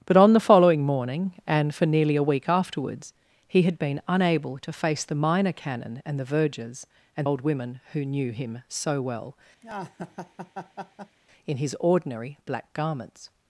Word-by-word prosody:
But 185 - +5
on 200 +3 +10
the 225 - +8
following 175 -8 +7
morning, 140 +7 -3
and 150 -1 +1
for 175 - +2
nearly 155 -2 +2
a 145 - +2
week 145 0 -1
afterwards, 180 +1 -2 0.3
he 185 - +4
had 180 -1 0
been 145 -2 -4
unable 170 -7 +1
to 160 - -11
face 155 -2 -2
the 155 - -6
minor 165 +5 +1
canon 125 -4 -9
and 145 -2 -5
the 135 - -6
vergers, 135 -4 -3 0.3
and 150 -2 -3
old 140 -2 -2
women 130 -4 -4
who 150 -2 -4
knew 135 -3 -4
him 120 0 -9
so 145 -3 -3
well, 125 +1 -8 2.1
in 150 -4 -4
his 145 -2 -4
ordinary 145 -6 -1
black - - -8
garments. 155 -5 -7
150 Hz, 160 wpm, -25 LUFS, 135-165 Hz, 2.1 s, on